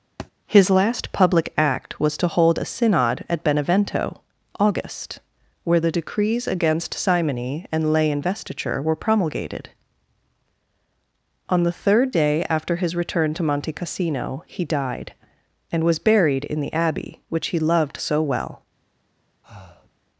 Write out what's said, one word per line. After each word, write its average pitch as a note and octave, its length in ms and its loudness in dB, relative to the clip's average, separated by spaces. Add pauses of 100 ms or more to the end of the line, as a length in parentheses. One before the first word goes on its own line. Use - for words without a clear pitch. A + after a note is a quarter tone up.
(460)
His G3 240 6
last G3 420 2
public F3 440 2
act D3 420 -2
was D3+ 200 0
to E3+ 100 0
hold E3 300 2
a - 60 -4
synod C#3 640 0
at E3+ 140 -2
Benevento E3+ 760 0 (400)
(August), - 580 -2 (460)
where E3+ 160 4
the E3 100 2
decrees G#3+ 560 -2
against E3 460 0
simony D3+ 800 -2
and D#3 200 0
lay D#3 180 2
investiture D3 720 -4
were D#3+ 120 0
promulgated. D#3+ 760 -2 (1800)
On F3+ 140 2
the E3+ 100 2
third B3 400 2
day D3+ 400 2
after E3+ 280 -2
his F3 180 -2
return E3 400 0
to E3+ 80 -2
Monte D3 280 -2
Cassino C#3+ 760 -4
he - 160 -6
died, C#3 500 -4 (580)
and D#3+ 120 0
was E3 160 2
buried E3 460 2
in D3+ 140 -4
the - 140 -4
abbey D#3+ 540 -4
which E3 200 -4
he F3 100 -2
loved D#3 400 0
so D3+ 240 0
well. B2 420 -4 (1500)